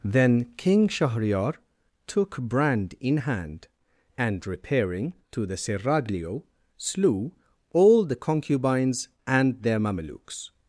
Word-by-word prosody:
Then 120 +2 +3
King 205 +3 +4
Shahryar 115 - 0 0.5
took 200 -5 -1
brand 125 -5 0
in 135 +3 +1
hand 95 - -5 0.5
and 110 -7 -2
repairing 100 - -2 0.2
to 115 -6 -4
the 95 0 -6
Serraglio 100 - -2 0.3
slew 145 - 0 0.4
all 210 +6 +8
the 130 -8 -3
concubines 130 -3 0 0.2
and 130 -1 +2
their 110 -2 +1
Mamelukes. 95 -8 -6
125 Hz, 105 wpm, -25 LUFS, 105-145 Hz, 0.5 s, all